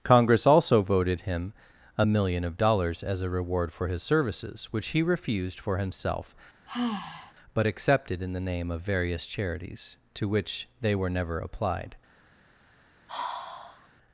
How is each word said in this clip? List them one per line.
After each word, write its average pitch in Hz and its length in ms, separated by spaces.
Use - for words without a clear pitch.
Congress 120 440
also 135 340
voted 92 400
him 90 320
a 107 120
million 95 400
of 85 100
dollars 98 480
as 95 160
a 92 80
reward 90 420
for - 180
his 87 140
services, 113 720
which 107 160
he 160 140
refused 113 580
for 98 160
himself, 92 580
but 110 120
accepted 104 540
in 92 140
the 92 60
name 87 300
of 85 120
various 87 420
charities, - 720
to 107 160
which - 400
they 104 140
were 95 160
never 85 280
applied. 87 580